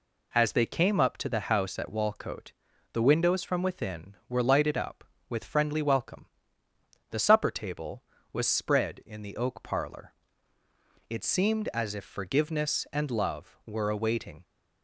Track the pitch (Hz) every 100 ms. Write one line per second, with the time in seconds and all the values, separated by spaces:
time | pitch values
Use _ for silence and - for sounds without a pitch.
0 | _ _ _ 120 117 123 117 - 180 202
1 | 127 - 127 117 - 107 95 - - 107
2 | 107 - - - - _ _ _ _ 117
3 | 120 160 175 180 - 180 185 - 101 82
4 | 87 104 _ 123 123 143 151 127 - -
5 | - _ _ 117 - 147 151 151 143 135
6 | - - - _ _ _ _ _ _ _
7 | _ 110 - 214 127 - 98 85 78 104
8 | _ _ _ - 120 - - 143 95 95
9 | - 107 104 - 127 - - 90 76 -
10 | - _ _ _ _ _ _ _ _ _
11 | _ 113 - - 208 220 208 117 110 104
12 | - - 95 135 151 156 151 - - 147
13 | 147 113 90 76 - _ - 107 104 107
14 | 110 113 - 78 - _ _ _